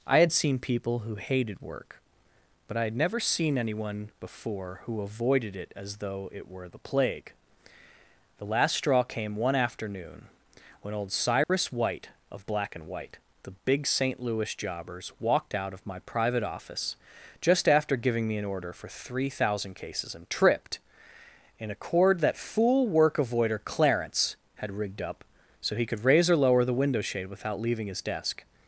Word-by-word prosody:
I - - +6
had 170 0 +7
seen 145 -4 +3
people 120 -2 -2
who 110 - -5
hated 115 -1 -2
work, - - -12 0.7
but 105 - -8
I 115 0 +1
had 110 0 -4
never 175 - +1
seen 160 - +2
anyone 105 -3 -4
before 95 -3 -8
who 115 -3 -4
avoided 110 +1 0
it 90 - -9
as 100 +1 -9
though 95 -2 -7
it - - -11
were 90 -1 -12
the 85 - -18
plague. - - -1 1.1
The 105 - -9
last 110 +9 +3
straw 130 -4 +4
came 110 -4 -6
one 125 +6 +1
afternoon 110 -7 -3 0.5
when 105 +1 -7
old 100 -2 -5
Cyrus 155 +10 +2
White 120 -2 -2 0.2
of 100 - -14
Black 105 -1 -3
and 80 -1 -12
White, - - -10 0.2
the 95 - -13
big 140 +2 +2
Saint 130 -1 +2
Louis 110 -2 -2
jobbers, 90 +1 -7
walked - - +1
out 95 -1 -3
of 95 - -18
my 95 -2 -8
private 115 0 0
office - - -5 0.5
just 175 +2 +4
after 150 -2 +5
giving 115 -2 0
me 110 - -1
an 105 - -4
order 95 -3 -6
for - - -14
three 130 +2 -4
thousand 105 -7 -1
cases - - -6
and - - -17
tripped - - +3 0.8
in 110 -1 -6
a - - -5
cord 180 - +4
that 150 - +3
fool 245 +3 +3
work 160 -3 +5
avoider 120 -6 +1
Clarence - - +2 0.2
had 100 -2 -7
rigged 105 -1 -5
up, - - -8 0.4
so - - -2
he 120 +1 0
could 115 0 -5
raise 170 +6 +7
or 170 - +7
lower 125 -3 +5
the 125 - 0
window 135 -3 +1
shade 95 -2 -4
without 100 +1 -6
leaving 115 -3 -2
his 95 0 -5
desk. - - -4
115 Hz, 175 wpm, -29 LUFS, 100-135 Hz, 1.1 s, had